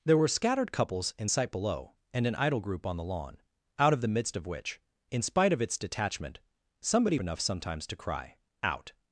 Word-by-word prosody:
There 160 0 +8
were 155 0 +6
scattered 245 - +2
couples 95 -7 0
in 105 -2 -2
sight - - +3
below - - -4 0.2
and 125 -1 +1
an 120 -3 +1
idle 140 -3 +2
group 95 -1 -5
on 90 -1 -3
the 85 - -6
lawn, 85 -6 -7 0.4
out 145 +2 +8
of 140 - +3
the 120 - 0
midst 110 -1 0
of 85 - -8
which, - - -6 0.3
in 120 - 0
spite 185 - +5
of 165 - +1
its 115 - +1
detachment, - - -4 0.4
somebody 215 - +4
enough 85 -2 -4
sometimes 80 -4 -2
to - - -6
cry - - -6 0.3
"Out!" - - -2
115 Hz, 205 wpm, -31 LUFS, -, 0.4 s, There